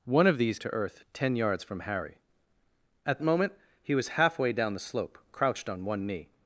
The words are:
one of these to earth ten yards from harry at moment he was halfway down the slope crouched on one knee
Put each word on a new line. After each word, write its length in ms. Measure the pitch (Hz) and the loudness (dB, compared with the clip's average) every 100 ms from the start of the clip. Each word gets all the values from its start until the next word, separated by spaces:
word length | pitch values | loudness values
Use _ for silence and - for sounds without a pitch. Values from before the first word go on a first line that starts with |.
one 200 | - 139 | 2 6
of 120 | 190 135 | 6 4
these 220 | 117 107 | 0 0
to 100 | - | -4
earth 340 | 110 104 - - | -4 -4 -8 -20
ten 220 | - 135 | -2 0
yards 280 | 120 107 95 | 2 0 0
from 180 | - 104 | -4 -8
harry 360 | 104 98 80 - _ _ _ _ _ _ _ _ - | -4 -6 -6 -14 _ _ _ _ _ _ _ _ -6
at 140 | 139 | -2
moment 300 | 156 170 202 - _ _ | 0 2 0 -4 _ _
he 120 | - | -2
was 140 | 139 120 | 0 0
halfway 440 | - 165 - 127 | 2 2 4 0
down 220 | 113 110 | 2 -2
the 60 | 98 | -2
slope 380 | - 123 90 - _ | -4 -4 -4 -10 _
crouched 360 | - 135 - - | 0 0 0 -6
on 160 | 92 | -6
one 220 | 95 104 101 | -4 -4 -4
knee 240 | 90 73 _ | -6 -10 _